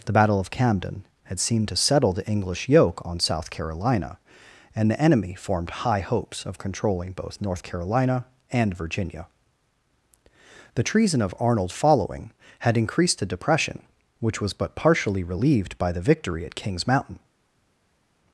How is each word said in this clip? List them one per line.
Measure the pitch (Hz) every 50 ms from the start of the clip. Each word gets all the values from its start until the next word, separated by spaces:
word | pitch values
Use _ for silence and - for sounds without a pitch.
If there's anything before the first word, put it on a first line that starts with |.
| _
The | - 101
battle | 107 107 107 104 98
of | 92 -
Camden | - - 127 120 107 92 87 92 95 95 - _ _ _ _
had | - 95 92
seemed | - - 117 113 107
to | 101 92
settle | - - - 143 147 - 98 90
the | 98 -
English | - 107 104 95 92 87 - -
yoke | - 139 165 147 85 - - -
on | 85 87 85
South | - - 85 80 - -
Carolina, | - - 80 80 80 82 95 127 131 98 73 - - _ _ _ - - - - - - - _ _
and | 110 107 107
the | 110 -
enemy | 147 160 160 113 95 92 92
formed | - - - 98 85 85 82
high | - - - 127 107 101
hopes | 90 - 127 101 87 _ - - -
of | - 95
controlling | - - 98 90 - - 110 95 87 87 92
both | 92 - - - - -
North | 104 98 90 87
Carolina | - - - 87 85 92 110 131 131 127 127 127 120 _ _ _ _ _
and | - 123 113 104 87
Virginia. | 85 82 82 - - 95 80 - 80 80 _ _ _ _ _ _ _ _ _ _ _ _ _ _ _ _ _ _ _ _ _ _ _ - - - - - - _
The | - 120
treason | - - 214 226 196 156 123
of | 104 92 - -
Arnold | 120 120 120 107 92 90
following | - - - 151 156 120 90 - 65 69 60 113 _ _ _ - - _
had | - 120 107
increased | 120 113 104 - - 190 175 - -
the | 104
depression, | 90 92 90 - - 160 147 - - - - _ _ _ _ _ _ _ _
which | 117 113 - -
was | 107 98 -
but | - 98 - _
partially | - - 120 123 - - 110 98 98 90
relieved | 82 90 90 117 156 147 107 90 - -
by | _ 92 90
the | 85 87
victory | 87 127 160 - - 95 87 82 82
at | 67 -
King's | - - 107 92 87 -
Mountain. | 123 127 139 - - 92 - _ _ _ _ _ _ _ _ _ _ _ _ _ _ _ _ _ _ _ _ _ _